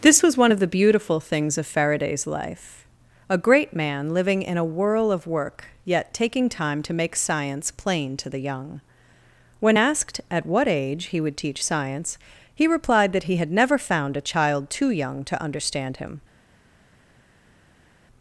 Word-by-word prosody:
This 310 +1 +10
was 330 -5 +6
one 240 -2 +6
of 215 -2 +4
the 190 - +2
beautiful 200 -2 +3
things 150 0 -2
of 160 - -3
Faraday's 145 -1 0
life, 65 -5 -9 0.4
a 190 - +2
great 250 - +4
man 150 0 -3
living 190 +1 +1
in 180 -1 -4
a 170 - 0
whirl 205 +6 +1
of 170 -4 -3
work, 150 -3 -5 0.2
yet 175 -3 -1
taking 235 +2 0
time 150 -8 -3
to 170 - -6
make 165 0 -2
science 145 -2 -1
plain 150 -9 -4
to 135 - -8
the 135 0 -7
young. 140 +2 -8 0.8
When 220 0 +5
asked 285 +8 +2
at 170 -1 -2
what 230 - +2
age 145 +2 -2
he 175 - -4
would 150 -2 -3
teach 145 -4 -4
science, 150 0 -3 0.4
he 310 +1 +3
replied 230 - +3
that 190 -2 0
he 180 +1 -1
had 170 0 -3
never 260 +6 +5
found 145 - -2
a - - -4
child 145 -3 0
too 280 -2 0
young 140 - -4
to 140 - -5
understand 145 -3 -4
him. 150 - -12
165 Hz, 170 wpm, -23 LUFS, 145-205 Hz, 0.8 s, This